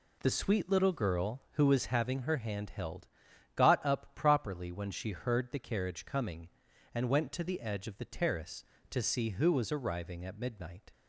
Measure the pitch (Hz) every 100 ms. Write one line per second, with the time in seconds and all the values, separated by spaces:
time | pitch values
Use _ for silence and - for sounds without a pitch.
0 | _ _ 131 - - 208 170 190 190 165
1 | 101 90 95 123 _ - 143 135 - 123
2 | 113 131 123 151 110 104 104 - 82 87
3 | - _ _ - _ - 131 170 143 139
4 | - - 151 147 110 87 87 87 101 95
5 | 110 90 - 120 123 131 - 107 92 87
6 | - 143 110 82 85 _ _ _ _ 120
7 | 123 139 160 - 165 185 117 101 - 98
8 | 120 - 170 87 78 - - _ _ 127
9 | 110 - 113 95 165 147 113 147 120 87
10 | 85 87 92 98 123 104 90 87 - -